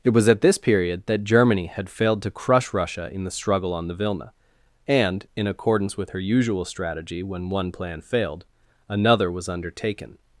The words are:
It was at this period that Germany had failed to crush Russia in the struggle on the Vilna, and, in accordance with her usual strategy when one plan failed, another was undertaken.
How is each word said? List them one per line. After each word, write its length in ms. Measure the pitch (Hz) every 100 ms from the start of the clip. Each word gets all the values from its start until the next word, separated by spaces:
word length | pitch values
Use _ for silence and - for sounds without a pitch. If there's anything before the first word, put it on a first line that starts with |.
It 80 | 127
was 160 | 113 110
at 140 | 107
this 160 | 170 190
period 460 | - 101 87 87
that 180 | - 110
Germany 440 | 104 117 123 98 85
had 220 | - 95
failed 340 | - 110 107
to 80 | 98
crush 420 | - - 127 -
Russia 360 | 98 85 - 80
in 120 | 95
the 80 | 92
struggle 420 | - - 98 90
on 140 | 85 85
the 60 |
Vilna, 380 | 87 104 92 - _ _ _ _ _ -
and, 400 | 139 98 95 -
in 100 | -
accordance 500 | 101 92 113 110 98
with 140 | - 95
her 100 | 95
usual 460 | 95 123 117 95
strategy 560 | 85 - 85 80 82 87
when 280 | 95 90 90
one 220 | 98 92
plan 300 | - 90 82
failed, 440 | - 120 90 76 - _ _ _ -
another 420 | 101 110 113 92
was 160 | 90 87
undertaken. 680 | 90 87 - 110 101 60 - _ _